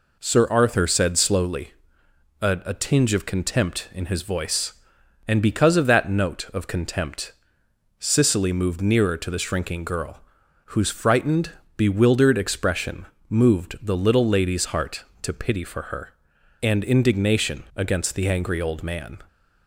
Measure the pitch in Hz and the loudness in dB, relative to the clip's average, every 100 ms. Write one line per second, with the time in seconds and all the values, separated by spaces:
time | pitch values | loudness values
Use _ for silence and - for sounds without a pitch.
0 | _ _ - 120 113 117 120 107 87 - | _ _ 0 2 4 2 2 2 0 2
1 | 90 87 - 98 90 76 - _ _ _ | 0 0 2 2 0 -4 -10 _ _ _
2 | _ _ _ _ 104 90 95 98 - 143 | _ _ _ _ -2 -2 -4 -8 0 2
3 | 123 104 - 95 87 - 92 - - 95 | 4 0 -2 -4 -2 -2 -2 -4 -12 -10
4 | 85 90 - 87 78 - - - _ _ | -4 -4 -2 -6 -4 -6 -6 -12 _ _
5 | _ _ - 110 107 - 160 175 127 117 | _ _ -2 2 2 4 4 4 4 2
6 | - 98 92 - - 95 - 92 85 - | 2 0 -2 -4 -10 -10 -6 -6 -4 -6
7 | 78 - - _ _ _ _ _ _ _ | -6 -8 -14 _ _ _ _ _ _ _
8 | - - 147 107 95 90 90 85 98 113 | -2 2 2 2 0 0 -2 0 2 2
9 | 98 82 - 87 - 95 87 85 85 87 | 2 -2 -6 -6 -4 -4 -4 -8 -6 -6
10 | 73 - - _ _ _ _ 110 98 - | -6 -12 -20 _ _ _ _ -2 -2 0
11 | 113 120 143 160 165 - _ - 107 98 | 2 2 2 -2 -2 -10 _ 0 0 4
12 | 120 127 135 110 98 - 95 87 - 85 | 4 6 4 4 -2 -2 -2 -2 -6 -10
13 | - _ _ 107 123 92 82 - 107 92 | -16 _ _ 4 4 4 -2 -10 -4 0
14 | 101 123 117 101 92 90 - 82 73 - | 4 4 4 2 0 -2 -4 -4 -6 -10
15 | - _ - - - 98 82 - - 67 | -16 _ -10 -6 -4 -4 -6 -10 -10 -10
16 | - _ _ _ _ _ 113 104 95 127 | -12 _ _ _ _ _ 0 0 2 4
17 | 120 98 104 110 - 71 - - 92 92 | 4 4 2 2 0 -8 -12 -6 -2 -2
18 | - - 95 92 90 85 82 78 85 85 | -2 -4 -2 -2 -2 -2 -2 -4 -6 -8
19 | 62 - - _ _ _ | -10 -18 -20 _ _ _